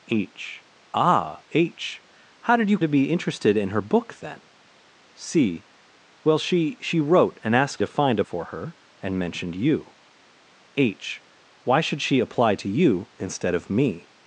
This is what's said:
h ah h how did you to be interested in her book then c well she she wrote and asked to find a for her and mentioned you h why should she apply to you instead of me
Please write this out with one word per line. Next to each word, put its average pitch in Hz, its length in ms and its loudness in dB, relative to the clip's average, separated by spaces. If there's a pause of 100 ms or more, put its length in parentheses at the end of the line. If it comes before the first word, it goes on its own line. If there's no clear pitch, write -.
h - 580 -6 (280)
ah 110 480 0 (100)
h - 520 -4 (380)
how 240 140 2
did 226 160 0
you 208 100 2
to 196 60 2
be 143 240 2
interested 151 460 0
in 101 120 0
her 104 120 0
book 214 340 -2
then - 260 -16 (720)
c 98 540 -2 (560)
well 156 160 2
she 160 420 -2
she - 180 -2
wrote 143 440 4
and 110 120 2
asked 135 280 0
to 101 80 0
find 131 320 0
a 101 60 0
for 85 240 -4
her 92 320 -12 (240)
and 95 180 -4
mentioned 87 380 -6
you 117 380 -2 (840)
h - 440 -2 (440)
why 131 160 4
should 160 200 -4
she 131 200 2
apply 110 340 2
to 101 140 -8
you 110 400 2 (100)
instead 95 360 -4
of 82 140 -4
me 101 400 -2 (180)